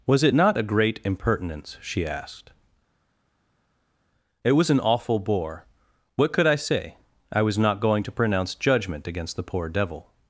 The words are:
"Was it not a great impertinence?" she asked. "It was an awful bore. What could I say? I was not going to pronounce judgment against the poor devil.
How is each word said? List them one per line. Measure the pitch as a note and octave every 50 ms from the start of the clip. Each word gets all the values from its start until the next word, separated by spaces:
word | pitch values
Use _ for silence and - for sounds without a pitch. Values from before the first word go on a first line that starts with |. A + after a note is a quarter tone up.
| _
"Was | - C3+ C3+ D3+
it | D3
not | A#2+ D3 F3+ G#3 -
a | A#2+
great | A2 G#2 G#2 G#2+ A2 A2 A2 - -
impertinence?" | G2+ G2 - - A#2 A2 - F#2 E2+ D#2 D2 C#2+ - - -
she | - - - F#2+ E2+
asked. | D2+ D2 C#2+ - - - - - - _ _ _ _ _ _ _ _ _ _ _ _ _ _ _ _ _ _ _ _ _ _ _ _ _ _ _ _ _ _ _ _ _ _ _ _ _ _ _
"It | B2
was | C#3 D3+ E3+ D#3+
an | D3 C3
awful | - A2 A#2 A#2+ - - A#2 G#2+
bore. | F#2+ G#2+ G#2 F#2+ E2 D#2+ D#2+ E2+ _ _ _ _ _ _ _ _ _ _ _
What | - C#3+ D#3
could | - - E3+
I | D#3 D3
say? | C#3+ - - D3 G2+ E2+ D#2+ - _ _ _ _ _ _ _
I | - G#2+
was | A2 A2 G2
not | G#2+ A2 G#2+ G2+ G2
going | G#2+ A2 G#2+ G#2 G2
to | -
pronounce | - - A#2 A2 G2+ F#2 F#2 F#2 -
judgment | _ - C3+ C3 A#2+ G2 F2+ D#2+ D2 -
against | F2 E2+ F2 E2 - -
the | - F2+
poor | - - F2+ E2+
devil. | E2 E2 G2 G2+ E2+ D#2+ D2 - _ _ _ _